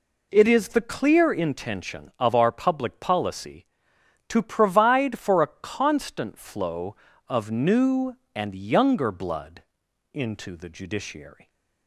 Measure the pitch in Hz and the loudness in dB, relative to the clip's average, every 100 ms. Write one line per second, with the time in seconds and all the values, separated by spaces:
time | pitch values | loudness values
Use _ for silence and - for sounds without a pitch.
0 | _ _ _ 196 214 233 190 233 - - | _ _ _ 4 6 4 2 -4 -4 -2
1 | 277 330 320 170 160 131 - 98 - 76 | 2 4 4 0 -4 -4 -6 -8 -8 -14
2 | 73 _ 123 120 117 - - 151 117 _ | -16 _ 2 4 4 2 -2 0 -6 _
3 | - 180 104 - 71 76 _ _ _ _ | -2 0 0 -6 -16 -18 _ _ _ _
4 | _ _ _ 233 - - 208 185 226 262 | _ _ _ -4 -2 2 4 4 4 2
5 | 277 240 - 185 147 _ - - 277 302 | 0 -4 0 2 2 _ -18 -2 0 0
6 | - - 110 - - 104 90 85 90 - | -4 -8 -10 -10 -14 -4 -4 -4 -8 -10
7 | _ _ _ 127 104 113 147 233 262 262 | _ _ _ -4 -2 -2 2 2 2 -2
8 | 262 247 _ - - 95 101 160 269 240 | -6 -10 _ -8 -8 -8 0 2 2 2
9 | 120 90 92 78 73 82 _ _ _ _ | -2 -4 -6 -6 -8 -20 _ _ _ _
10 | _ 147 117 104 - 85 87 80 92 104 | _ -8 -6 -6 -12 -12 -14 -12 -8 -8
11 | - 76 73 - _ _ _ _ | -8 -16 -20 -20 _ _ _ _